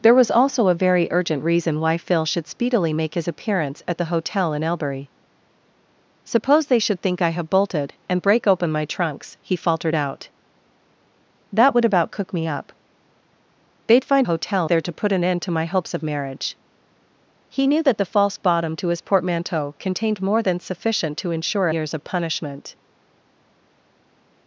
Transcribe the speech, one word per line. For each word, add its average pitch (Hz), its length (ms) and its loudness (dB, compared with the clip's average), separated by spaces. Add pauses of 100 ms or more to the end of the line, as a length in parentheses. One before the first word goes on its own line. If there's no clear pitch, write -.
There 226 140 6
was 254 160 4
also 247 360 2
a 180 80 4
very 180 360 2
urgent 165 320 -2
reason 165 360 0
why 160 180 0
Phil 165 280 -2
should 160 220 -6
speedily 220 440 0
make 156 220 -2
his 165 140 -4
appearance 165 600 -4
at - 120 -4
the 165 100 -2
hotel 170 420 -2
in 151 120 -2
Elbury." 147 480 -4 (1120)
Suppose 285 440 2
they 247 120 2
should 202 240 -2
think 180 180 -2
I 170 80 2
have 165 220 -4
bolted, 185 420 0 (160)
and 180 100 0
break 208 280 2
open 175 240 2
my 151 140 -2
trunks?" - 580 -6
he - 120 -2
faltered 165 400 0
out." 143 360 -4 (1200)
That 240 220 4
would 233 100 4
about 190 280 2
cook - 200 -6
me 165 160 -2
up. 147 240 -6 (1160)
They'd 247 220 4
find 269 160 4
hotel 170 420 -2
there 165 140 2
to 165 120 -6
put 202 180 -2
an 185 120 0
end 175 200 0
to 180 80 -6
my 165 140 0
hopes 175 300 -2
of 151 80 -4
marriage." 143 560 -6 (880)
He 269 160 0
knew 294 160 2
that 262 160 2
the - 160 -2
false 202 240 2
bottom 165 400 0
to 180 120 -2
his 170 120 0
portmanteau 170 800 -2
contained 202 420 -2
more 208 220 0
than 180 160 0
sufficient 180 600 -4
to 175 120 -4
ensure 170 380 0
years 156 240 -2
of 147 100 -6
punishment. 160 720 -6 (1700)